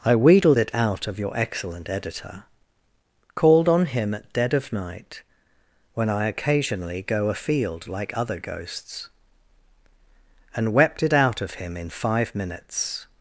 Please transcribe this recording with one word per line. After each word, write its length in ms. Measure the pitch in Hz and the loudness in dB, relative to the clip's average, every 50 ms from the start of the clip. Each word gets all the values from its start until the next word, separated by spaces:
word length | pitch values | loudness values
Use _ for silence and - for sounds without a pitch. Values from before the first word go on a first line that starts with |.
| - | 4
"I 120 | 120 120 | 4 4
wheedled 440 | 113 117 156 180 196 185 165 139 | 6 8 8 8 8 8 6 6
it 160 | 120 110 - | 6 2 0
out 360 | - 117 117 107 95 - - 107 | 0 0 0 0 0 -2 -6 -8
of 100 | 95 104 | -6 -4
your 180 | 101 101 - | -6 -4 -2
excellent 520 | 117 113 - - - - 90 85 87 85 90 | -2 -4 -4 -4 -10 -8 -8 -10 -10 -8 -6
editor; 560 | 95 98 - 85 - - - 95 92 98 - _ _ _ _ _ _ _ _ _ _ _ _ _ _ _ _ _ _ | -6 -6 -6 -8 -10 -10 -14 -14 -16 -16 -18 _ _ _ _ _ _ _ _ _ _ _ _ _ _ _ _ _ _
called 320 | - - 160 160 165 165 | 4 6 6 6 6 6
on 200 | 170 170 175 180 | 4 4 4 2
him 280 | 147 120 123 107 104 104 | 0 0 -2 0 0 -2
at 180 | 104 - - | -6 -8 -6
dead 200 | - 123 120 123 | -2 -2 0 0
of 180 | 147 139 - - | 0 -2 -2 -4
night, 520 | 120 101 92 87 90 - - _ - - _ _ _ _ _ _ _ _ _ _ _ _ _ _ _ | -6 -6 -6 -6 -10 -12 -16 _ -20 -20 _ _ _ _ _ _ _ _ _ _ _ _ _ _ _
when 140 | 113 113 107 | -2 -2 0
I 180 | 104 104 107 | 0 0 -2
occasionally 760 | 110 - - - 147 147 147 135 - 110 92 90 85 87 92 | -2 -4 -2 -2 0 0 0 0 -2 -4 -6 -6 -6 -8 -8
go 280 | 98 - 110 107 104 107 | -4 -4 -2 0 0 -2
afield 580 | 107 - - - 151 147 117 87 82 85 - | -2 -4 -4 -2 0 0 0 -2 -4 -8 -10
like 280 | 87 92 98 104 - - | -8 -6 -6 -6 -6 -4
other 240 | 113 120 120 101 82 | -6 -4 -4 -6 -8
ghosts, 720 | - - 87 85 85 - - - - - - - - - _ _ _ _ _ _ _ _ _ _ _ _ _ _ _ _ _ _ _ _ _ _ _ _ _ _ _ _ - | -8 -10 -10 -10 -10 -12 -12 -14 -14 -14 -16 -16 -16 -18 _ _ _ _ _ _ _ _ _ _ _ _ _ _ _ _ _ _ _ _ _ _ _ _ _ _ _ _ -4
and 180 | 120 113 110 104 | -2 -2 2 4
wept 280 | 131 156 151 - - | 4 4 4 2 -2
it 120 | 165 151 151 | 0 2 4
out 260 | 143 139 127 110 - | 4 4 2 0 -2
of 140 | 101 90 - | -8 -8 -8
him 220 | - 92 87 85 | -8 -8 -8 -6
in 120 | 87 85 82 | -8 -8 -10
five 460 | - - - 113 110 113 117 - - | -8 -4 -2 0 0 0 0 -2 -4
minutes. 720 | 104 98 90 85 76 _ - - - - - - - - _ _ _ | -6 -6 -6 -8 -10 _ -10 -8 -6 -6 -6 -8 -12 -14 _ _ _